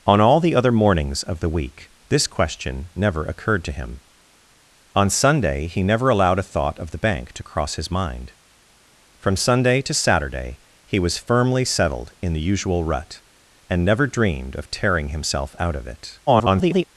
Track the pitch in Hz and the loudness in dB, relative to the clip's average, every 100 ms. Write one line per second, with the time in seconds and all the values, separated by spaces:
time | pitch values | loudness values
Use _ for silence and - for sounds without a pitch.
0 | - 101 107 156 165 127 123 113 104 85 | 4 4 6 4 4 2 2 4 4 4
1 | 71 69 - 82 87 82 65 - - _ | 0 -6 -6 -4 -2 -2 -4 -10 -20 _
2 | _ 143 - - 82 - - 65 78 90 | _ -2 -2 -2 -2 -2 -8 -8 -8 -2
3 | 104 80 78 - - 104 78 71 62 62 | -2 0 -6 -6 -2 -2 -4 -8 -10 -12
4 | _ _ _ _ _ _ _ _ _ 98 | _ _ _ _ _ _ _ _ _ 0
5 | 98 - 135 151 85 69 82 - 92 113 | 2 2 2 2 0 -2 -4 -2 0 2
6 | 131 104 92 92 90 - 71 - - 87 | 2 4 4 2 -2 -2 -2 -4 -12 -4
7 | 113 78 62 - - - 73 - 80 90 | -2 -2 -8 -16 -8 -6 -4 -6 -4 -4
8 | 90 60 64 _ _ _ _ _ _ _ | -4 -6 -14 _ _ _ _ _ _ _
9 | _ _ 98 95 - 123 123 127 - 151 | _ _ -2 0 2 2 4 2 0 -2
10 | - 90 69 64 64 65 _ _ _ 104 | 2 2 0 -8 -10 -14 _ _ _ 0
11 | 87 - - 120 123 127 127 - 87 62 | 0 -2 0 2 2 0 -2 0 0 -2
12 | 60 _ 90 80 82 98 98 87 80 71 | -10 _ -4 -2 -2 -2 0 -2 -2 -4
13 | - - _ _ _ _ - 90 87 110 | -6 -20 _ _ _ _ -4 0 2 2
14 | 139 117 107 69 65 - - - 107 87 | 0 0 0 -2 -8 -10 -10 -4 0 0
15 | 71 78 - 71 69 - 85 71 60 58 | -2 -6 -4 -4 -6 -4 -4 -4 -10 -16
16 | - - - 117 104 95 175 180 170 | -18 -8 2 4 4 2 2 0 -2